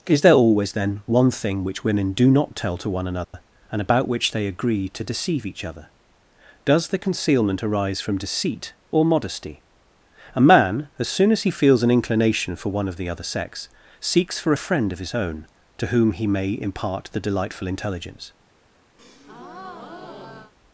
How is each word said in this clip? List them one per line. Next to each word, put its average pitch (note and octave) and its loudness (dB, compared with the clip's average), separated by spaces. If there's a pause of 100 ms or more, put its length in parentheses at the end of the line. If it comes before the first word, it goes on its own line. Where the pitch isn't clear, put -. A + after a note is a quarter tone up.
Is D3 4
there F3 8
always, A2 4
then, G2+ -2
one B2 4
thing G2 -2
which F#2+ -6
women G2+ 0
do B2 6
not C#3 2
tell F2+ -4
to A2+ -6
one F#2 -2
another, F2+ -8 (300)
and G#2+ -4
about A#2+ 2
which A#2+ -2
they G#2+ -2
agree G2 -2
to - -10
deceive A#2+ -4
each F#2 -10
other? E2 -10 (760)
Does D#3+ 4
the G3 -4
concealment B2 0
arise G2+ -2
from G#2+ -2
deceit - -6 (160)
or D#3 4
modesty? C3 -2 (720)
A B2 2
man, C3+ 6
as B2 -4
soon G3+ 2
as A3 0
he F#3+ 2
feels C3+ 4
an A#2+ 4
inclination A2+ 2
for - -6
one G2 -2
of F2 -8
the F2+ -6
other F2 -8
sex, - -8 (300)
seeks - 0
for D#3 0
a C#3+ 0
friend A#2+ 0
of E2+ -8
his F#2 -8
own E2+ -4 (300)
to A2+ -4
whom A2+ 2
he G#2+ -4
may G2 -2
impart G2 -6
the G#2+ -4
delightful G2 -4
intelligence. F2+ -8 (2500)